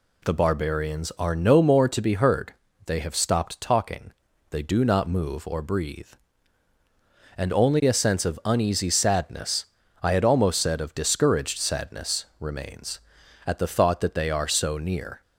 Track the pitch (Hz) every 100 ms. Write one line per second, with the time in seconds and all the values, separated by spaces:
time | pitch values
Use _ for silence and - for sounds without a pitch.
0 | _ _ - 80 82 76 76 78 78 78
1 | 82 - 87 82 92 151 156 139 131 -
2 | 110 98 131 85 - _ _ _ - 82
3 | 76 - - 85 85 - - 117 - -
4 | - _ _ _ _ 76 73 101 127 95
5 | 85 90 76 71 - 80 76 98 78 -
6 | - - _ _ _ _ _ _ _ _
7 | _ _ - - 92 98 127 147 139 117
8 | 110 92 90 78 107 120 104 98 92 -
9 | 104 95 76 67 - - - _ _ _
10 | 87 92 113 135 98 - 87 80 78 -
11 | 76 - 147 82 69 - - - - -
12 | - - - _ 78 69 - - - -
13 | _ _ - - - 90 90 - 90 87
14 | 87 - 80 76 78 - 76 76 82 87
15 | - - _